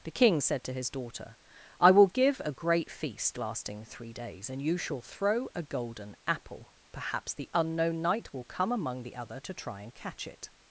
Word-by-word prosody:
The 160 - -8
King 205 - +6
said 130 - +1
to 130 - -4
his 130 -1 -2
daughter, 125 -4 -9 0.4
'I 180 +1 +11
will 200 +1 +11
give 260 +7 +3
a 150 - -1
great 170 +3 +1
feast 120 -8 -2
lasting 110 -1 -5
three 115 0 -12
days, 115 -2 -8
and 130 +1 -6
you 160 +5 +1
shall 145 -7 -4
throw 210 - -1
a 175 - -3
golden 115 -7 -7
apple. - - -3 0.2
Perhaps - - -4
the - - -9
unknown 165 0 +1
Knight 175 +4 0
will 130 -2 -7
come 185 - -2
among 150 - -2
the 120 0 -11
other 125 +2 -9
to 190 - -8
try 100 - -9
and 110 +4 -14
catch - - -8
it.' - - -12
145 Hz, 200 wpm, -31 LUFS, 120-175 Hz, 0.4 s, I